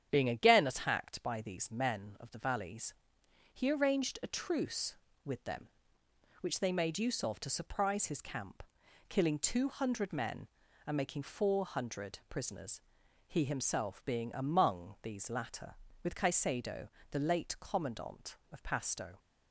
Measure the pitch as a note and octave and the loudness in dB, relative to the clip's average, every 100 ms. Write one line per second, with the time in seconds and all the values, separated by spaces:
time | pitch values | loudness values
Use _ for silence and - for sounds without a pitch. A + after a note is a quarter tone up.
0 | _ D3 B2+ A#2+ - A3+ C#3+ - - A2+ | _ 4 4 6 10 10 8 0 0 -2
1 | - - B2+ A2+ A2 F#2 - A#2 C3 G#2 | -2 -8 -4 -4 -6 -8 -6 0 0 0
2 | G2+ G2+ B2 A#2 C3+ B2 F2+ A2 - - | -6 -14 -14 -6 -2 -2 -4 -8 -12 -14
3 | _ _ _ _ _ - B3+ D4 C#4 C#4 | _ _ _ _ _ -2 0 4 4 2
4 | B3+ - - - - D#4+ D#3 - - - | 0 -4 -6 -6 -2 0 0 -4 -6 -8
5 | _ _ C#3+ B2 - D2 A2+ _ _ _ | _ _ -6 -6 -4 -8 -10 _ _ _
6 | _ _ _ - F3+ - F#3+ F3+ E3 D#3+ | _ _ _ -6 -4 0 2 2 2 2
7 | A#3+ - A3+ - C3+ - E3+ - G3 G3+ | 0 0 -2 -2 -4 -4 -4 0 0 0
8 | - D3 - B2 G2 - - _ - - | -2 -4 -6 -8 -8 -12 -18 _ -20 -20
9 | - - E3+ D3+ - A#3+ C4+ - C4 A#3+ | 0 4 4 4 2 2 0 0 0 0
10 | G3 C#3+ A2+ G2 G#2 _ _ - - D3 | -2 0 -2 -4 -12 _ _ -12 -2 -2
11 | C#3 D3 C#3 - G3+ G3 F#3+ C3+ A#2+ - | 0 -4 -8 0 2 4 0 -2 -4 -6
12 | G2+ - _ - B2 F#2+ F#2 - _ _ | -8 -10 _ -6 -6 -8 -10 -14 _ _
13 | _ _ _ E3 C3+ C#3 - D3 G#2 - | _ _ _ 0 2 0 0 0 -2 -4
14 | - A#2+ A#2 B2+ C3+ F3+ D#3 F2+ F2+ - | -2 -2 -2 -2 2 6 4 2 -10 -10
15 | A2+ G2+ - B2 A#2 - - - - - | -8 -8 -4 -4 -4 -10 -12 -14 -20 -6
16 | F3 - F#3 - E3+ B2 A2+ G#2+ G#2+ - | -6 0 2 2 0 -2 -4 -8 -10 -16
17 | - D3 D3+ F3 - - - F#3 D3 A2 | -4 0 2 2 0 -10 -2 -2 -2 -4
18 | - - - - _ - - B2+ - - | -8 -10 -16 -16 _ -14 -4 -4 -2 -6
19 | F2+ F#2+ _ _ _ | -8 -12 _ _ _